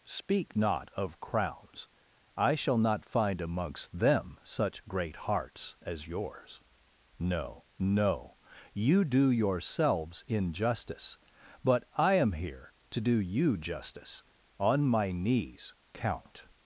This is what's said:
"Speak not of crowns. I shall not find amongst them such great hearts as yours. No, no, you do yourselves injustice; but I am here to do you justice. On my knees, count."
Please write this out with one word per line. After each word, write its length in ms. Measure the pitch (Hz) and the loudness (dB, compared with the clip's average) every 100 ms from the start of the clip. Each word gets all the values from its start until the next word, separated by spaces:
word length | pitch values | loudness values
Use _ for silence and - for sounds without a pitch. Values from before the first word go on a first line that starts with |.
"Speak 520 | - - - 196 - | -12 -12 0 0 0
not 340 | 107 107 78 - | 0 2 0 -4
of 240 | - 95 - | -6 -6 -6
crowns. 680 | - 113 90 - - - - _ _ _ _ | -2 0 0 -4 -16 -18 -18 _ _ _ _
I 200 | - 113 | 0 0
shall 220 | 151 - 117 | 2 2 4
not 260 | 110 107 | 4 0
find 340 | - 123 104 90 | -2 0 0 -2
amongst 580 | 85 85 85 - - 87 | -4 -4 -4 -6 -10 0
them 400 | 117 139 - 76 | 2 2 -2 -16
such 400 | - - 101 - - | -12 -4 -4 -4 -6
great 280 | 95 85 | -4 -4
hearts 600 | 76 - 101 64 - - - | -6 -2 -2 -2 -12 -16 -12
as 260 | - 82 80 | -8 -8 -6
yours. 540 | 90 95 - - - _ _ _ _ _ - | -6 -6 -10 -20 -20 _ _ _ _ _ -6
No, 460 | 87 87 65 - _ - | -2 -2 -4 -12 _ -4
no, 600 | 95 101 104 71 58 - - - - | 0 4 2 0 -6 -20 -20 -20 -12
you 320 | 101 113 190 | -2 2 4
do 240 | 165 127 139 | 4 4 4
yourselves 960 | 120 104 90 - - 151 92 80 - - | 4 2 0 -4 0 2 2 -2 -10 -4
injustice; 920 | 110 92 80 113 117 - - - - _ - - - | -2 0 0 0 -2 -6 -10 -10 -12 _ -20 -20 -2
but 200 | 127 123 - | 2 2 0
I 200 | - 165 | 0 4
am 160 | 190 123 | 4 2
here 420 | 80 85 65 - _ _ | 0 -6 -8 -18 _ _
to 100 | 123 | -2
do 180 | 110 117 | 2 2
you 400 | 92 107 170 95 | 2 2 2 2
justice. 680 | 82 76 - 76 - - _ _ _ - | -2 -8 -8 -14 -12 -14 _ _ _ 0
On 280 | 98 139 143 | 2 4 4
my 240 | 113 101 | 2 2
knees, 640 | 90 98 127 69 - - - _ | 0 2 0 0 -10 -18 -18 _
count." 520 | - 110 - - - - _ | -6 -4 -4 -8 -20 -20 _